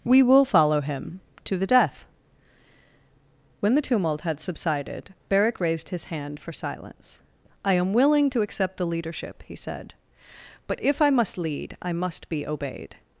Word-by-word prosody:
"We 260 +2 +7
will 265 +2 +7
follow 155 - +4
him 145 +6 -6 0.2
to 190 - -1
the 190 +1 -1
death." 255 +2 +3 1.5
When 210 +5 +3
the 295 - +3
tumult 170 - 0
had 160 -3 -3
subsided, 160 +1 -4 0.2
Beric 205 +4 +3
raised 165 -2 -1
his 180 -3 -4
hand 145 -2 -7
for 170 - -10
silence. - - -8 0.4
"I 195 -1 +3
am 180 +2 +1
willing 285 +3 +5
to 245 -3 +1
accept 190 -2 -2
the 180 -2 -1
leadership," 165 0 -6
he - - -12
said; - - -8 0.7
"but - - -4
if 285 +2 +2
I 290 - +5
must 235 -8 +2
lead 160 -4 -5
I 180 -1 -2
must 175 0 -4
be 150 -3 -4
obeyed. 145 -3 -6
180 Hz, 165 wpm, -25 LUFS, 160-235 Hz, 1.5 s, We